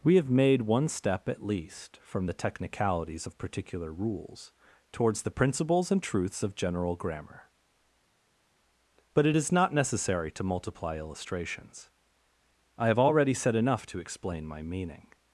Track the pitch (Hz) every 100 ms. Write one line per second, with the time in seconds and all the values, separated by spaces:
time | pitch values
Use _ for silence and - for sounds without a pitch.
0 | 147 185 135 127 135 135 107 117 156 -
1 | 104 92 - - 104 101 80 - - -
2 | - 101 90 - 110 - 87 - 101 87
3 | 80 80 - - 92 - - 92 82 80
4 | 110 92 - - - _ _ _ _ -
5 | 117 107 104 - 131 135 156 175 180 196
6 | - 101 90 - 104 - 92 87 87 87
7 | 90 76 71 - - _ _ _ _ _
8 | _ _ _ _ _ _ _ _ _ _
9 | _ - 151 156 143 180 185 147 135 113
10 | - 90 80 - 95 90 - - 82 80
11 | 78 71 - 90 82 - - - - _
12 | _ _ _ _ _ _ _ - 117 113
13 | 139 156 135 123 127 110 123 117 - 95
14 | 82 - 95 82 78 78 80 92 87 73
15 | - _ _